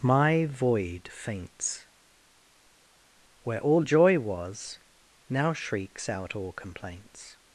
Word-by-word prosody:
My 150 +5 +5
void 115 - -1
faints: 100 -6 -6 1.5
Where 115 -2 -4
all 155 +3 +4
joy 165 +4 +7
was, 95 -3 -8 0.5
now 145 +5 +1
shrieks 105 -7 -6
out 95 -3 -6
all 95 -3 -8
complaints!" 95 0 -15
115 Hz, 95 wpm, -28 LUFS, 95-145 Hz, 1.5 s, joy